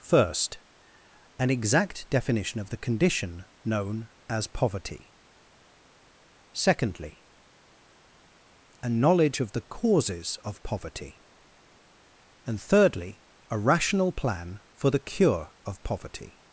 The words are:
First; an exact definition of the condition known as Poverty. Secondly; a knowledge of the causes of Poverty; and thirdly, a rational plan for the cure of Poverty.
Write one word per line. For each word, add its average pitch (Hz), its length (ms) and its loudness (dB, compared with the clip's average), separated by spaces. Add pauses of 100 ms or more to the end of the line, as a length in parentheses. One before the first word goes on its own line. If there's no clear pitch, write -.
First; - 600 2 (760)
an 127 140 2
exact 131 580 0
definition 117 500 0
of 101 120 -10
the 113 120 -10
condition 107 640 -2 (180)
known 110 460 -4 (180)
as 110 200 -4
Poverty. - 680 -6 (1400)
Secondly; - 760 -2 (1600)
a 123 80 -4
knowledge 147 500 4
of 113 120 -4
the 117 100 -4
causes 123 840 0
of 104 180 -10
Poverty; - 600 -10 (1200)
and 110 140 -4
thirdly, 160 640 2 (240)
a 113 80 -4
rational 165 560 2
plan 90 480 -6 (100)
for - 200 0
the 135 100 0
cure 98 520 0 (120)
of - 180 -8
Poverty. - 720 -8